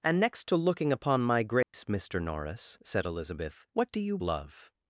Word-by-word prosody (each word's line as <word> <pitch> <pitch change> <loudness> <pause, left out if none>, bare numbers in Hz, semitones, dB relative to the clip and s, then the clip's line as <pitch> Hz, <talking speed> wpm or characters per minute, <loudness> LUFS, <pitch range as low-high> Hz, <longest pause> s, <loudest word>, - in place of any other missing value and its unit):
"And 165 +3 +4
next 230 +3 +2
to 185 - +4
looking 170 -3 +2
upon 135 -1 +3
my 120 -1 +4
Grace, 120 +3 +1
Mister 100 -2 -1
Norris," 75 -3 -3
said 95 - 0
Elizabeth, 85 -2 -6
"what 240 +1 +1
do 215 - -2
you 205 -1 -1
love?" 75 -4 -5
120 Hz, 185 wpm, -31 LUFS, -, -, And